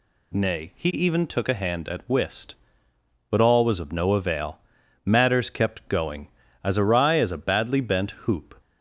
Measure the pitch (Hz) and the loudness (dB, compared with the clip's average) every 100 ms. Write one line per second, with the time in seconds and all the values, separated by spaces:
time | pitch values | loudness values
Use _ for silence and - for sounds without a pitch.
0 | _ _ _ 101 98 82 82 _ 170 180 | _ _ _ -2 -2 -2 -8 _ -4 0
1 | 175 165 170 - 117 107 92 85 78 87 | 0 0 0 -2 -2 -2 -2 -4 -6 -10
2 | - 127 82 - - - _ _ _ _ | -2 0 0 -8 -14 -16 _ _ _ _
3 | _ _ _ 107 113 120 117 92 76 82 | _ _ _ 2 4 4 2 -2 -4 -2
4 | 92 101 87 78 76 - _ _ _ _ | 0 0 0 -4 -6 -10 _ _ _ _
5 | - 110 127 127 117 - 110 - _ 92 | 0 2 4 2 -2 -2 -2 -2 _ -2
6 | 80 73 73 _ _ _ 98 98 101 117 | -2 -6 -14 _ _ _ -2 0 4 4
7 | 147 165 104 82 82 98 113 139 113 95 | 4 2 0 -4 -2 -2 0 -2 0 -2
8 | 98 - - 85 - - _ _ | -2 -4 -4 -4 -6 -20 _ _